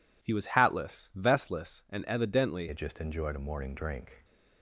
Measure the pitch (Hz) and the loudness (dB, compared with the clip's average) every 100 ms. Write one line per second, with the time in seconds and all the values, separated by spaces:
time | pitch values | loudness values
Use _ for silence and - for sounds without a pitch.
0 | _ _ - 107 - - 123 87 78 - | _ _ -4 -4 2 6 6 4 -6 -10
1 | - 98 104 143 - 85 78 - _ 101 | -14 0 4 4 2 -6 -6 -16 _ -8
2 | - 117 113 123 127 87 82 73 78 - | -2 0 2 2 2 -2 -6 -4 -6 -4
3 | 78 78 76 73 69 73 67 67 80 67 | -4 -2 -4 -4 -6 -4 -6 -6 -6 -6
4 | - - _ _ _ _ | -10 -20 _ _ _ _